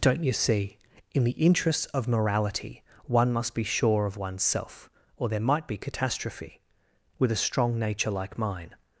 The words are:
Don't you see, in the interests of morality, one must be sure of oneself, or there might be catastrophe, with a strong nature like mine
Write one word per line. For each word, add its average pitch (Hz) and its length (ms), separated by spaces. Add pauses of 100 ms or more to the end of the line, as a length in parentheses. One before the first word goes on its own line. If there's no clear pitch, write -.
Don't 139 220
you 131 100
see, 101 460 (340)
in 127 120
the 120 60
interests 165 560
of 120 200
morality, 107 760 (240)
one 120 260
must 120 220
be 113 100
sure 107 440
of 98 100
oneself, 95 720 (260)
or 120 140
there 107 100
might 139 280
be 107 100
catastrophe, - 840 (600)
with 120 120
a 110 40
strong 120 420
nature 107 320
like 95 260
mine 92 400 (240)